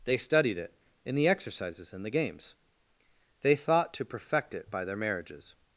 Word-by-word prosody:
They 130 Hz, +1 st, +3 dB
studied 155 Hz, -, +4 dB
it 85 Hz, -, -8 dB, 0.3 s
in 130 Hz, -, -4 dB
the 145 Hz, +3 st, +5 dB
exercises 90 Hz, -, -1 dB
and 95 Hz, +2 st, -10 dB
the -, -, -4 dB
games. 155 Hz, +4 st, -2 dB, 0.9 s
They 140 Hz, +2 st, +7 dB
thought 160 Hz, +4 st, +3 dB
to -, -, -4 dB
perfect -, -, -2 dB
it -, -, -10 dB
by 95 Hz, -1 st, -4 dB
their 100 Hz, +1 st, -5 dB
marriages. 110 Hz, 0 st, -5 dB
125 Hz, 175 wpm, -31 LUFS, 95-155 Hz, 0.9 s, They